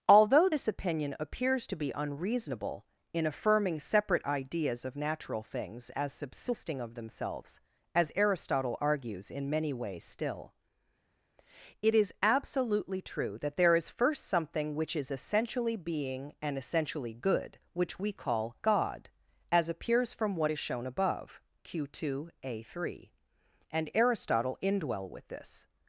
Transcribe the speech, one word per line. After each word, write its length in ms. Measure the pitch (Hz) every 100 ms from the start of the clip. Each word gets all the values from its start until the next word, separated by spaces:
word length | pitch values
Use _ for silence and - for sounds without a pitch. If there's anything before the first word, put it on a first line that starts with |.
| -
Although 420 | 208 214 277 370
this 220 | 311 -
opinion 460 | - 190 160 143 -
appears 480 | 151 - 254 262 -
to 100 | 156
be 140 | 147
unreasonable 920 | - 147 143 185 240 - 117 101 82 _ _ _
in 140 | 165 160
affirming 520 | - 214 214 202 156
separate 460 | - 208 - 180
ideas 600 | - 143 131 170 147 120
of 120 | 131 139
natural 460 | 147 156 - 113
things 480 | 110 127 95 117 -
as 220 | - 143
subsisting 680 | - 135 - - 233 - 135
of 140 | 117
themselves 680 | 117 113 - 107 73 - - _ _ _
as 180 | 175 165
Aristotle 600 | - 208 190 - 139 131 117
argues 500 | 147 147 123 95 -
in 180 | 139 139
many 240 | 156 156
ways 320 | 127 110 90
still, 500 | - - 147 95 - _ _ _ _ _ _ _ _ _ _ - - _
it 140 | 220
is 180 | 214 202 -
absolutely 760 | 208 262 - 277 247 214 165 190
true 380 | - - 120 104
that 180 | 147 -
there 180 | 175
is 140 | 170 -
first 380 | - 269 294 -
something 480 | 180 160 156 151
which 200 | 147 160
is 160 | 165 135
essentially 640 | 135 - 208 233 254 233
being 600 | 220 160 156 135 131 139 -
and 160 | 151 139
essentially 560 | - 165 156 156 120
good, 440 | 113 190 165 - - _
which 260 | 175 180 -
we 140 | 208
call 460 | - - 113 113 -
God, 480 | 220 202 104 58 - _ _ _ _
as 200 | 175 160
appears 420 | 165 - 233 247
from 240 | - 214 180
what 160 | 151
is 80 | 151
shown 260 | - 127
above 560 | 127 127 190 82 - - _ _
(Q. 240 | - 170 143
Two, 440 | - 151 135 165 _
A. 200 | 135 113
Three), 500 | 113 175 165 67 - _ _ _ _ _ _
and 180 | 160 160
Aristotle 640 | 208 247 226 - 120 127 -
indwell 480 | 190 202 151 101 95
with 200 | 62 -
this. 400 | - - - - _